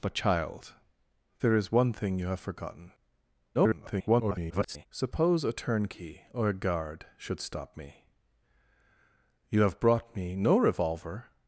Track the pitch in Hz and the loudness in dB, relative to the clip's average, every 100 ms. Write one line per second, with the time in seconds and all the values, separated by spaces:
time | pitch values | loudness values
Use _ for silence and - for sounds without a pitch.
0 | 98 - 110 87 78 - - - _ _ | -4 0 2 2 0 -8 -16 -20 _ _
1 | _ _ _ _ 120 110 98 113 127 107 | _ _ _ _ 4 4 4 2 2 0
2 | 101 92 90 92 - 90 82 82 87 _ | -2 -2 -2 -4 -6 -8 -10 -12 -20 _
3 | _ _ _ _ _ - 139 90 - 98 | _ _ _ _ _ 2 2 0 -4 -4
4 | 104 117 110 87 82 90 101 73 - - | 2 2 2 -2 -4 -2 -4 -6 -16 -8
5 | 131 - 170 170 135 - - 110 104 - | -6 0 0 2 -2 -4 -2 -2 -2 -6
6 | 82 - _ 123 107 95 95 87 78 80 | -14 -14 _ -2 -2 0 -2 -2 -4 -10
7 | - _ - 95 - 78 71 - 71 - | -18 _ -8 -8 -6 -10 -10 -14 -16 -18
8 | _ _ _ _ _ _ _ _ _ _ | _ _ _ _ _ _ _ _ _ _
9 | _ _ _ _ _ 107 101 - 117 117 | _ _ _ _ _ 4 4 4 2 2
10 | - - 90 95 107 208 185 92 82 80 | 0 -8 -6 0 4 4 4 2 -2 -2
11 | 82 101 - _ | -8 -12 -14 _